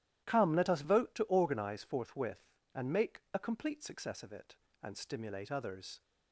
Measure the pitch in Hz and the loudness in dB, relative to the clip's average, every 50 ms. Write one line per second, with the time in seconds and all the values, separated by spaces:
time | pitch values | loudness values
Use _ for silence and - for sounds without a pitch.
0 | _ _ _ _ _ - - 233 208 160 156 170 180 190 180 139 143 151 196 233 | _ _ _ _ _ 2 6 6 6 6 6 4 4 4 2 0 4 4 4 4
1 | 240 - _ - 220 - 185 185 180 147 139 110 104 101 104 101 - _ - 131 | 4 2 _ -4 0 4 4 4 4 4 0 -2 -2 -4 -4 -6 -6 _ -4 -4
2 | 113 - - 139 127 107 98 - _ _ _ _ _ _ _ 143 127 127 160 196 | -4 -4 -4 -4 -4 -4 -4 -8 _ _ _ _ _ _ _ -6 -4 0 2 2
3 | 226 - _ - _ _ - 190 - - 226 - - 302 302 - - - - - | 0 0 _ -18 _ _ -6 -4 -2 -2 -4 -2 -4 -6 -6 -4 -10 -12 -12 -8
4 | - 117 101 - - 104 104 98 - - - _ _ _ _ _ - 104 95 - | -6 -6 -6 -6 -10 -12 -12 -14 -14 -16 -20 _ _ _ _ _ -10 -10 -10 -10
5 | - - 143 117 113 107 98 98 101 - 143 143 117 101 95 95 95 - - - | -8 -8 -6 -6 -6 -6 -6 -6 -6 -4 -6 -4 -4 -6 -8 -8 -12 -14 -14 -16
6 | _ _ _ _ _ _ | _ _ _ _ _ _